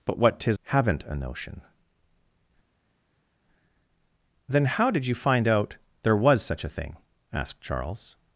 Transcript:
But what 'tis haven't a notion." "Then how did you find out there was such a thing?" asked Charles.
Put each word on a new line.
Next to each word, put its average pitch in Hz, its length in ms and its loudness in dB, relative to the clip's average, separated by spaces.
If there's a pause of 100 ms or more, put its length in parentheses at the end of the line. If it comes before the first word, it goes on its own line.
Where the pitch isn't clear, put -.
But 98 120 -4
what 113 220 4
'tis 110 240 0
haven't 113 400 0
a - 120 -6
notion." - 460 -8 (2750)
"Then 143 160 4
how 226 260 2
did 143 160 -2
you 123 80 0
find 123 320 2
out 107 300 0 (260)
there 110 140 4
was 139 260 4
such - 220 -6
a 80 40 -8
thing?" 73 280 -10 (360)
asked - 280 -6
Charles. 69 560 -8 (180)